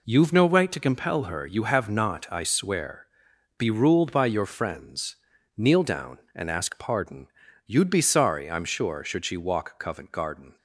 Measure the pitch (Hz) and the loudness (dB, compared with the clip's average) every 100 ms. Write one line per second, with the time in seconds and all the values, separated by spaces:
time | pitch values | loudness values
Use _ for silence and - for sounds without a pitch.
0 | - 123 160 180 175 185 185 160 135 127 | 4 4 6 6 6 4 2 0 -2 0
1 | - 165 98 80 73 101 107 135 107 107 | -2 -4 -4 -6 -4 -2 2 0 2 0
2 | 110 82 - 87 82 - 95 92 69 - | 0 -2 -8 -6 -2 -4 -2 -4 -4 -12
3 | - _ _ _ _ _ 117 110 143 170 | -20 _ _ _ _ _ -2 4 4 4
4 | 165 143 127 107 98 - 110 80 65 101 | 2 2 2 0 -2 -4 -4 -4 -12 -10
5 | - - _ _ _ - 117 175 147 76 | -10 -12 _ _ _ 0 4 4 2 -4
6 | 64 65 _ - 82 82 - - - 110 | -8 -16 _ -8 -4 -4 -4 -8 -4 -4
7 | 87 67 67 _ - _ - 120 185 185 | -4 -10 -18 _ -20 _ 0 2 4 2
8 | 151 160 123 73 71 82 85 - 107 73 | 4 4 4 0 -4 -6 -4 -2 -4 -4
9 | - 90 - 90 87 85 - _ - 80 | -6 -8 -6 -6 -2 -4 -4 _ -10 -10
10 | 69 - 80 73 67 _ | -10 -6 -6 -8 -16 _